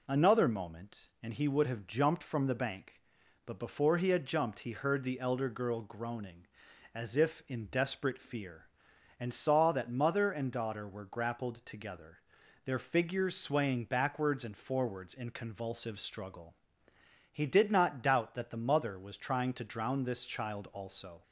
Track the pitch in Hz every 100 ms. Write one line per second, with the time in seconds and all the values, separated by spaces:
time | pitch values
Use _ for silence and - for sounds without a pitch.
0 | - 139 175 226 147 104 87 82 101 -
1 | - _ 113 110 147 139 139 117 90 117
2 | 139 165 - 151 135 117 120 95 - -
3 | _ _ _ _ - 101 117 - 147 170
4 | 185 180 131 160 117 - 120 107 139 139
5 | 127 123 127 127 131 110 123 117 104 101
6 | 117 117 98 87 87 _ - - - 113
7 | 117 123 160 - - 123 104 131 135 -
8 | 135 127 - 117 95 80 - _ _ _
9 | _ _ 123 - - 151 160 143 120 123
10 | 151 190 202 156 135 123 113 107 104 101
11 | 98 117 117 120 123 110 - 107 104 87
12 | 80 85 _ _ - _ - 131 - 170
13 | 170 190 185 - - 143 143 123 117 123
14 | 143 - 151 135 113 101 - 131 123 95
15 | 92 131 120 - 113 101 117 113 117 101
16 | - - 98 95 82 _ _ _ _ _
17 | _ _ _ - 147 185 208 202 175 139
18 | 135 131 110 - 120 117 117 151 120 95
19 | 98 - - 127 127 123 110 113 113 139
20 | 123 120 - - 110 104 98 104 95 -
21 | 95 85 _